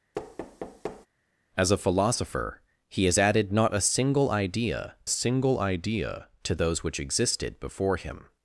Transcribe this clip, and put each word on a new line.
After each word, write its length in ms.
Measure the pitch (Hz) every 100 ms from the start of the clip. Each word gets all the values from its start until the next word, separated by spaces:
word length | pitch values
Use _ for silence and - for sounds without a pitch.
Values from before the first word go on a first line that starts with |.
| _ - - - - - - - - - _ _ _ _ _ -
As 140 | 92
a 60 | 98
philosopher, 840 | 98 92 104 - 95 65 55 - _ _ _
he 160 | -
has 140 | 92 90
added 340 | 101 107 101
not 220 | 104 110
a 60 | 101
single 500 | - - 135 139 139
idea 640 | 104 95 101 117 64 - - -
single 540 | - 117 131 131 131
idea 680 | 98 92 98 110 76 - - _
to 120 | - 87
those 280 | 82 85
which 160 | 82 76
existed 600 | 71 - 120 - 62 -
before 360 | 65 - 95 92
him. 280 | - 62 - _